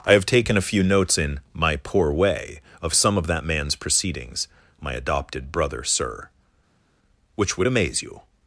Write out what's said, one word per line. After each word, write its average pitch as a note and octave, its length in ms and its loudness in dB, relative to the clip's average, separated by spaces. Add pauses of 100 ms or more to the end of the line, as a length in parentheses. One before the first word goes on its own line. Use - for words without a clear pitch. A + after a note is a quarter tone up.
I G2+ 100 6
have G2+ 120 6
taken A#2+ 320 2
a F#2+ 40 2
few G2 200 0
notes F#2+ 380 2
in D2 220 -4 (120)
my D#2+ 220 0
poor D#2 360 0
way, E2+ 500 0 (200)
of E2 140 -2
some G#2 240 4
of E2 80 -2
that D#2+ 180 -2
man's D2+ 300 -2
proceedings - 720 -4 (320)
my C#2 140 -8
adopted C2+ 580 -6
brother, C2+ 320 -4
sir, - 460 -4 (1040)
which G2+ 220 0
would F#2 100 2
amaze A#2 360 0
you. - 240 -12 (240)